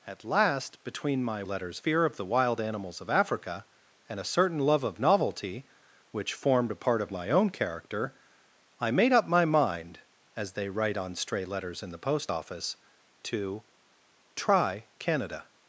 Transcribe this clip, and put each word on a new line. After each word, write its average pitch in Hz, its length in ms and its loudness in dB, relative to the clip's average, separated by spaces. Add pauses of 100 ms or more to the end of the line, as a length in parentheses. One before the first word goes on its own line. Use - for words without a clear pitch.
At 98 160 -14
last, 147 600 0
between 135 400 -2
my 110 200 -2
letters 92 380 -6
fear 160 300 2
of 135 120 -4
the 98 80 -4
wild 120 340 2
animals 107 420 -4
of - 80 -10
Africa, 104 560 0 (420)
and 101 120 -6
a 95 80 -6
certain 175 320 2
love 143 240 4
of 95 160 -4
novelty, 123 680 2 (460)
which 104 220 -4
formed 123 380 4
a 98 40 -4
part 113 260 2
of 98 100 -4
my 90 180 -4
own 185 200 4
character, 104 680 -4 (640)
I 117 120 0
made 220 200 4
up 220 160 4
my 175 160 4
mind, 92 560 0 (360)
as 104 160 -6
they 101 180 -4
write 107 260 0
on 92 200 -4
stray - 280 -4
letters 92 380 -6
in 95 80 -10
the 85 80 -10
post 143 340 -2
office, 82 460 -6 (480)
to 104 400 -4 (720)
"try 110 540 2 (100)
Canada." 95 480 -2 (220)